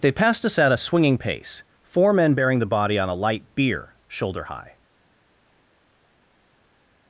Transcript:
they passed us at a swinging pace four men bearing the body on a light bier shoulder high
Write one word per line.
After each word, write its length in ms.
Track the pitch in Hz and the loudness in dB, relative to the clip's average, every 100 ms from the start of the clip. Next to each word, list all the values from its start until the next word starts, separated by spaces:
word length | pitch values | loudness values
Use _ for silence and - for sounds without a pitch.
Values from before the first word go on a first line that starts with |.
they 100 | 143 | 0
passed 320 | 135 220 226 | 2 0 2
us 120 | 240 - | 0 2
at 140 | 143 | 2
a 60 | 120 | 2
swinging 420 | - 170 151 127 | 0 2 2 0
pace 440 | 113 67 - - _ _ | -4 -8 -8 -10 _ _
four 280 | _ 175 196 | _ 2 2
men 220 | 196 160 | 4 2
bearing 240 | 139 131 127 | 2 2 0
the 80 | |
body 320 | 107 107 104 104 | 0 0 0 0
on 120 | 95 | -2
a 60 | |
light 380 | 90 104 113 - | -2 -2 -4 -6
bier 400 | - 135 80 - _ _ | -2 -2 -2 -8 _ _
shoulder 380 | - 101 85 | -6 -6 -6
high 320 | 73 64 - - _ _ _ _ _ _ _ _ _ _ _ _ _ _ _ _ _ _ _ _ _ _ | -10 -14 -16 -20 _ _ _ _ _ _ _ _ _ _ _ _ _ _ _ _ _ _ _ _ _ _